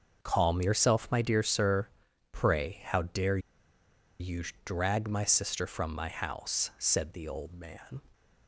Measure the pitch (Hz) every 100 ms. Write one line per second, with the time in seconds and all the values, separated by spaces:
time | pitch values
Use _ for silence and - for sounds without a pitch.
0 | _ _ - - 85 87 90 110 127 113
1 | - 123 117 110 107 - 101 98 - _
2 | _ _ _ - 110 78 71 - - 92
3 | 87 - 95 98 - _ _ _ _ _
4 | _ - 90 85 82 - - 87 92 107
5 | 107 104 104 - - - 90 - 82 80
6 | 80 - 78 - - - - - - -
7 | 78 90 78 71 76 87 82 78 - 131
8 | - _ _ _